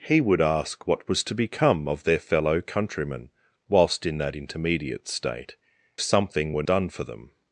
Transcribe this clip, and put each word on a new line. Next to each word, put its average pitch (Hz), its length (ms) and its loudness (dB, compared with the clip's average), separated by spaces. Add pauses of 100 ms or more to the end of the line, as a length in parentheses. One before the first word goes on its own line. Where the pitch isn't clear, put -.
He 156 160 2
would 98 220 4
ask 78 460 0
what - 200 0
was - 180 0
to 113 100 -4
become 110 520 0
of 73 160 -4
their 82 160 2
fellow 78 400 0
countrymen, 71 720 -6 (400)
whilst 90 360 4
in 80 120 -2
that 71 180 -2
intermediate 76 720 -4
state, 62 480 -8 (460)
something 78 540 0
were 76 120 -2
done 92 260 0
for - 120 -12
them 60 300 -12 (200)